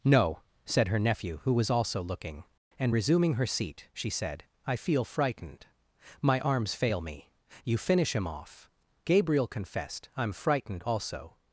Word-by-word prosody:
"No," 130 - +6 0.3
said - - +3
her 110 +4 +1
nephew, 100 -7 0
who 130 - +3
was 120 -3 +2
also 120 -6 +1
looking. 85 -4 -8 0.4
And, 125 -3 +1
resuming 160 +9 +4
her 130 0 0
seat, - - -3
she - - -4
said: - - -4 0.2
"I - - 0
feel - - +1
frightened... - - -3 0.5
my 135 -2 +4
arms 130 -8 0
fail 110 -8 0
me... 75 -3 -11 0.3
you 115 - +1
finish 180 +2 +2
him 100 -5 0
off...." 75 -2 -12 0.4
Gabriel 160 - +4
confessed: 100 -5 -7
"I'm 115 -5 -2
frightened 115 - -1
also." 115 -4 -4
115 Hz, 155 wpm, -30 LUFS, 95-135 Hz, 0.5 s, No